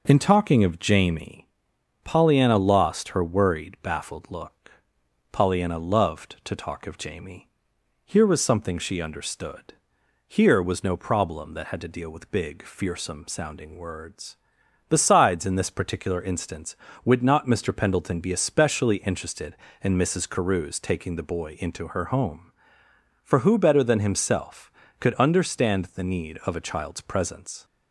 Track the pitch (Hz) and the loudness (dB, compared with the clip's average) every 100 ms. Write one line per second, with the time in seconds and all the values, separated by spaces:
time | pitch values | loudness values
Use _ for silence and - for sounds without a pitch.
0 | - 139 - 208 202 135 92 82 - 101 | 6 4 6 4 6 4 4 0 2 4
1 | 90 80 - - _ _ _ _ _ _ | 4 -2 -8 -18 _ _ _ _ _ _
2 | - 160 165 139 127 107 95 101 80 - | -2 2 4 6 4 4 4 4 4 -2
3 | - 95 85 92 95 80 78 - 92 80 | -6 -4 -2 2 2 0 -8 -12 -6 -6
4 | - 80 - 87 80 _ - _ _ _ | -6 -16 -12 -12 -12 _ -20 _ _ _
5 | _ _ _ - 95 92 87 85 85 107 | _ _ _ 2 2 2 -2 -4 0 4
6 | 92 78 - - - 104 - 73 - - | 2 0 -18 -18 -10 -8 -8 -10 -12 -12
7 | 78 80 92 - _ _ _ _ _ _ | -12 -12 -16 -18 _ _ _ _ _ _
8 | _ 202 220 156 - 107 - 85 - 90 | _ 4 4 2 2 0 0 -6 -4 -6
9 | 78 76 - - 76 - - _ _ _ | -6 -8 -12 -10 -12 -12 -20 _ _ _
10 | _ _ _ - 214 107 87 87 95 87 | _ _ _ 4 6 6 2 -2 -2 -4
11 | - 113 90 78 76 80 78 85 82 80 | 0 0 0 -4 -10 -12 -8 -10 -8 -10
12 | 80 80 - 101 80 73 - - 95 85 | -12 -14 -6 -4 -4 -10 -20 -6 -6 -6
13 | - 76 73 - 78 78 78 85 85 80 | -10 -12 -12 -10 -10 -12 -16 -14 -14 -14
14 | 82 - - - _ _ _ _ _ 160 | -16 -18 -20 -20 _ _ _ _ _ 0
15 | - 190 120 87 98 92 92 - 98 104 | 6 6 6 2 -2 -2 -2 -4 -6 -4
16 | 98 90 95 87 - 78 80 - - - | -4 -4 -4 -6 -6 -12 -14 -18 -20 -6
17 | - 123 127 147 - 113 - - 104 92 | 2 2 4 2 2 0 0 -2 0 0
18 | - 85 92 87 - - 151 - 123 101 | -2 -6 -4 -4 -2 2 2 2 0 0
19 | 101 87 - - 78 - - _ 98 90 | -2 -6 -8 -10 -12 -14 -20 _ 0 2
20 | 87 92 - - 90 92 73 - - 110 | 0 -2 -6 -4 0 -2 -2 -8 -4 -4
21 | 95 82 76 85 78 78 85 - 82 92 | -4 -8 -6 -6 -6 -8 -8 -8 -8 -6
22 | 87 131 107 76 - _ _ _ _ _ | -2 -2 -2 -6 -20 _ _ _ _ _
23 | _ _ _ 139 123 214 170 143 120 113 | _ _ _ 2 4 4 4 4 4 2
24 | 104 95 - 95 67 - - _ _ _ | 2 -2 -2 -2 -4 -18 -20 _ _ _
25 | 127 - 135 180 180 - 120 95 87 - | -2 2 2 4 0 0 2 2 -2 -6
26 | 90 92 80 82 - 82 - 80 73 - | -4 -4 -6 -8 -6 -6 -6 -8 -8 -12
27 | - 98 87 76 - - _ _ _ | -6 -4 -2 -6 -16 -18 _ _ _